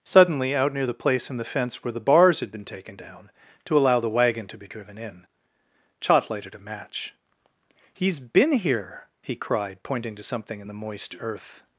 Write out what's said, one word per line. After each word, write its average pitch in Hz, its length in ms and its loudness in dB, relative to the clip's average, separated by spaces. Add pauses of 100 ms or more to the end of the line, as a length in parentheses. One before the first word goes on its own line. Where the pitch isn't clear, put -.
Suddenly, 147 520 4
out 139 180 0
near 135 140 -2
the 120 80 0
place 131 360 0
in 131 80 -6
the 117 80 -6
fence - 380 -4
where 120 80 -4
the 110 100 -6
bars 165 400 6
had 104 100 -6
been 104 140 -12
taken 98 300 -14
down, 95 360 -18 (340)
to 156 120 2
allow 127 240 6
the 113 80 -2
wagon 117 400 2
to - 80 -16
be 101 100 -18
driven 104 320 -14
in, 92 280 -14 (760)
Chot 151 300 2
lighted 101 240 -8
a 101 40 -18
match. 101 560 -12 (760)
"He's 180 260 -2
been 196 340 4
here!" 139 560 -2 (120)
he 123 140 -6
cried, 104 480 -4
pointing 117 320 -6
to 101 80 -14
something 110 380 -8
in 104 80 -12
the 104 80 -10
moist 107 440 -10
earth. - 460 -10 (140)